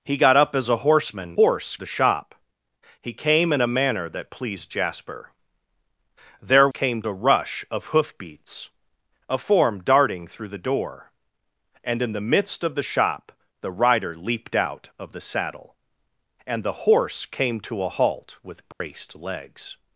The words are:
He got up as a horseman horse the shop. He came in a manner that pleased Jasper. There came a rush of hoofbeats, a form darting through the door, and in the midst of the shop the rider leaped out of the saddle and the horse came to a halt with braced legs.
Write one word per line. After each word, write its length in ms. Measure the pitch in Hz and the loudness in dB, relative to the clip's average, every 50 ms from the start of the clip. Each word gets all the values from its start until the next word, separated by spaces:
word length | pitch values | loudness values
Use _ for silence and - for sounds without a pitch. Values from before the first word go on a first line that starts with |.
| _ | _
He 140 | - 143 | -4 2
got 200 | 131 143 135 131 | 6 6 8 8
up 180 | 139 147 147 - | 8 4 4 2
as 140 | 135 120 113 | -2 0 0
a 80 | 120 | 0
horseman 600 | 110 131 147 156 151 - - - 104 90 87 85 - | 2 4 4 4 4 2 -2 -8 -8 -10 -4 2 4
horse 380 | 220 170 101 82 - - - - | 4 4 4 0 -4 -10 -10 -10
the 80 | 95 | -10
shop. 480 | - - - 135 123 95 73 - _ - _ _ _ _ _ _ _ _ _ _ - _ _ | -8 -2 2 2 2 2 0 -4 _ -20 _ _ _ _ _ _ _ _ _ _ -20 _ _
He 120 | _ 123 | _ -12
came 400 | 113 - - 151 156 160 170 170 | -10 -2 0 2 2 4 4 2
in 80 | 151 135 | 2 2
a 60 | 123 | 2
manner 420 | 120 120 127 139 135 117 95 85 82 | 0 2 0 0 0 0 -2 -6 -6
that 220 | 82 92 - _ | -8 -10 -10 _
pleased 400 | - - 131 113 101 90 - _ | -12 -10 -8 -8 -8 -10 -10 _
Jasper. 600 | - 104 92 85 85 - _ - 76 57 53 - _ _ _ _ _ _ _ _ _ _ _ _ _ _ _ _ _ _ - - - _ | -4 -4 -2 -4 -4 -8 _ -14 -14 -14 -16 -20 _ _ _ _ _ _ _ _ _ _ _ _ _ _ _ _ _ _ -20 -20 -20 _
There 280 | 98 95 131 139 139 | 0 4 6 6 6
came 340 | 139 - - 139 131 120 113 107 | 6 2 -2 -2 -2 -2 -2 -4
a 80 | 110 98 | -6 -6
rush 520 | 95 107 135 131 85 - - - - - _ | 0 4 4 4 4 2 -4 -8 -10 -8 _
of 180 | - 104 - | -6 -6 -6
hoofbeats, 840 | - - 156 147 - _ _ 95 - 151 _ _ - - - - - _ _ _ _ _ _ _ _ _ _ _ - | 0 0 0 0 0 _ _ -14 -14 -14 _ _ -14 -14 -14 -14 -16 _ _ _ _ _ _ _ _ _ _ _ -6
a 80 | 131 | -6
form 460 | 131 - - 208 185 147 120 104 95 90 | -6 0 2 4 4 4 4 2 -2 2
darting 440 | 131 131 143 143 113 98 87 85 | 6 6 6 6 4 0 -6 -8
through 220 | 85 - - 113 98 | -14 -12 -12 -10 -10
the 80 | 101 | -10
door, 540 | 92 87 127 139 123 95 73 67 - - _ _ _ _ _ _ _ _ _ _ _ _ _ _ _ _ | -6 -4 -2 -2 -2 -2 -6 -8 -14 -20 _ _ _ _ _ _ _ _ _ _ _ _ _ _ _ _
and 180 | 123 120 120 | -4 -2 -2
in 120 | - 110 104 | -2 -2 -2
the 80 | 104 | -4
midst 420 | 104 113 143 190 196 - - - 170 | 0 2 2 0 0 -2 -6 -4 -4
of 120 | 160 139 | -4 -4
the 80 | 143 131 | -4 -6
shop 480 | - - 135 113 90 76 69 _ - _ _ _ _ _ _ | -2 0 2 2 2 0 -6 _ -20 _ _ _ _ _ _
the 100 | - 95 | -10 -8
rider 440 | 90 92 120 123 123 113 95 87 82 | -2 2 2 2 2 2 0 -6 -8
leaped 400 | 82 87 110 120 110 _ - - | -6 -4 -4 -4 -4 _ -2 0
out 340 | 107 92 76 71 - - - _ | 0 0 0 -4 -10 -16 -20 _
of 140 | - 98 80 | -14 -14 -12
the 100 | - 87 | -12 -12
saddle 540 | - - - 107 90 80 73 - - - _ _ _ _ _ _ _ _ _ _ _ _ _ _ _ - | -10 -6 -4 -4 -4 -4 -8 -12 -20 -20 _ _ _ _ _ _ _ _ _ _ _ _ _ _ _ -6
and 140 | 120 113 101 | -6 -4 -4
the 240 | 101 92 - - | -6 -6 0 4
horse 380 | 208 214 156 92 - - - - | 4 4 4 4 -2 -6 -10 -10
came 340 | _ - - 139 123 117 107 | _ -4 -2 -2 -2 -2 -6
to 240 | - - 120 101 92 | -6 -8 -4 -4 -4
a 60 | 87 | -4
halt 480 | - - 127 107 73 64 _ - - _ | 0 0 0 0 0 -4 _ -20 -20 _
with 260 | _ 92 85 - _ _ | _ -16 -16 -16 _ _
braced 480 | - _ 87 78 - - - - - | -12 _ -10 -10 -10 -14 -16 -16 -16
legs. 600 | 76 82 92 92 78 69 69 _ - - - - _ _ _ _ | -12 -8 -8 -8 -8 -10 -14 _ -16 -16 -16 -16 _ _ _ _